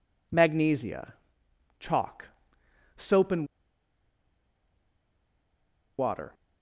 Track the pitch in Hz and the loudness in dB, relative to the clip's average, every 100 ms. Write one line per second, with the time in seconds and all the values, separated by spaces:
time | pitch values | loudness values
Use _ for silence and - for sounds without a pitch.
0 | _ _ _ 165 165 156 156 139 110 - | _ _ _ 4 4 4 2 0 -4 -10
1 | - - _ _ _ _ _ _ - 151 | -12 -20 _ _ _ _ _ _ -2 -2
2 | 98 - - _ _ _ _ _ _ - | -2 -12 -20 _ _ _ _ _ _ -14
3 | - 196 190 175 147 _ _ _ _ _ | 2 2 2 -2 -4 _ _ _ _ _
4 | _ _ _ _ _ _ _ _ _ _ | _ _ _ _ _ _ _ _ _ _
5 | _ _ _ _ _ _ _ _ _ - | _ _ _ _ _ _ _ _ _ -4
6 | 123 92 76 - _ _ | -4 -4 -10 -18 _ _